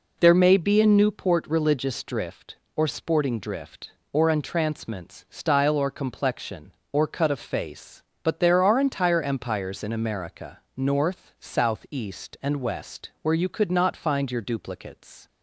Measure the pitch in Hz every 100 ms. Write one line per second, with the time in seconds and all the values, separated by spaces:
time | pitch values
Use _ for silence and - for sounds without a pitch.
0 | _ _ 170 175 180 190 165 208 214 208
1 | 208 208 190 170 123 160 151 143 135 123
2 | - 120 87 - - - _ - 156 -
3 | - 156 139 117 107 92 78 - - _
4 | _ 151 160 156 - 170 156 151 - 98
5 | 85 - _ - - 143 143 151 139 -
6 | 131 - 135 - - 85 80 _ _ 143
7 | 151 - 156 143 - 120 82 71 - -
8 | _ _ - 175 175 180 185 240 277 -
9 | 180 170 143 139 123 104 95 98 104 113
10 | 113 104 85 - 73 - _ - 135 143
11 | 160 185 _ _ - - 120 110 - 139
12 | 104 - - - 139 143 123 85 - -
13 | - _ 156 165 180 - 190 180 180 -
14 | 160 143 135 123 101 113 - 90 - 69
15 | - - - _